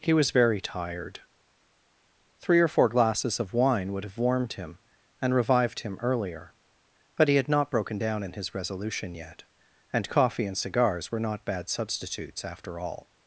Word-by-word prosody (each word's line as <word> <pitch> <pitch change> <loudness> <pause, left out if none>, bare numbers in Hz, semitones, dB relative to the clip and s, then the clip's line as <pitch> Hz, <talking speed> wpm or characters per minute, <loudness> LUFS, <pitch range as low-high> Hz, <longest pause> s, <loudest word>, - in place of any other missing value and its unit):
He 165 - +3
was 150 -5 +5
very 115 -5 +5
tired. 90 -2 -7 1.2
Three 170 -1 +5
or 170 - +6
four 135 -6 +4
glasses 115 -1 +2
of 105 -6 -4
wine 120 -6 +2
would 100 0 -4
have 100 0 -11
warmed 125 0 +1
him 90 -2 -11 0.4
and 130 -1 +1
revived 125 -1 +3
him 100 -4 -7
earlier, 95 -10 -3 0.6
but 155 - +5
he 140 - +5
had 140 0 +3
not 145 -1 +2
broken 110 -4 -1
down 110 0 -2
in 90 -2 -8
his 95 -3 -6
resolution 95 -1 -5
yet 80 -2 -13 0.5
and - - -1
coffee - - +3
and 95 -1 -5
cigars 105 -7 +1
were 115 - -2
not 110 -2 -4
bad 90 -4 -4
substitutes, - - -4
after 85 -1 -9
all. 90 -1 -8
110 Hz, 170 wpm, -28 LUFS, 95-125 Hz, 1.2 s, or